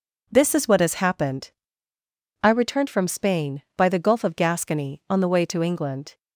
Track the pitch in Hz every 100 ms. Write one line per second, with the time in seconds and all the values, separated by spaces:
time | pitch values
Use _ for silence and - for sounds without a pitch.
0 | _ _ _ 233 294 311 - 196 170 -
1 | 185 180 139 135 - _ _ _ _ _
2 | _ _ _ _ 214 226 233 277 277 208
3 | 180 - 202 180 143 139 _ - 185 180
4 | 208 226 190 160 170 170 - 151 139 147
5 | _ 190 180 180 170 175 170 175 147 135
6 | 147 _ _